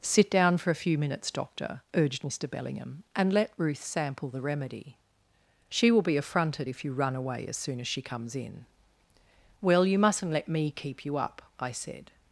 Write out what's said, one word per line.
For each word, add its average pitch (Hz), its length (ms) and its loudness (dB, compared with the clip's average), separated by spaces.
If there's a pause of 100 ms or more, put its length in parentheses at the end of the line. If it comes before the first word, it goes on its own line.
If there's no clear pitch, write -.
"Sit - 280 4
down 180 260 6
for 170 140 0
a 156 100 -2
few 160 160 2
minutes, 147 320 -2
Doctor," - 540 -6 (100)
urged 147 320 0
Mister 147 240 -6
Bellingham, 131 560 -8 (120)
"and 190 180 2
let 214 240 2
Ruth 151 260 -2
sample 143 460 -4
the 131 100 -8
remedy. 135 560 -6 (720)
She 233 240 6
will 226 100 8
be 165 140 2
affronted 147 540 0
if - 160 -8
you 139 100 -4
run 131 220 0
away 127 320 -6
as - 100 -6
soon 127 220 -6
as 120 80 -6
she - 140 -4
comes 117 340 -8
in." - 300 -10 (960)
"Well, 180 280 6
you 190 100 4
mustn't 202 320 4
let 156 180 0
me 156 220 0
keep - 340 -10
you 143 120 -4
up," - 260 -4 (160)
I 127 140 -6
said. - 400 -12 (200)